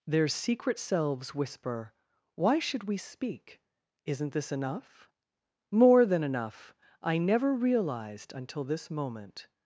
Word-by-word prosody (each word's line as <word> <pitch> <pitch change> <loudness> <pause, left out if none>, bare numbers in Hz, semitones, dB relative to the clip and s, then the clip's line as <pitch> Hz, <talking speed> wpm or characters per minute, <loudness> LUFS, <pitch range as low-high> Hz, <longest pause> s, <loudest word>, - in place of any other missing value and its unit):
Their 155 0 +3
secret 240 - -1
selves 145 -6 -2
whisper: 120 -5 -6 0.4
"Why 215 - +3
should 265 -9 -3
we 205 -1 -2
speak? 245 +6 -9 0.4
Isn't 145 0 -4
this 150 -1 -4
enough?" 140 - -7 0.6
"More 245 +3 +9
than 180 -7 +1
enough. 125 -6 -5 0.3
I 165 0 0
never 230 +11 +3
realized 155 - -1
until 135 +2 -8
this 155 +4 -5
moment 120 - -8
155 Hz, 125 wpm, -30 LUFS, 135-215 Hz, 0.6 s, More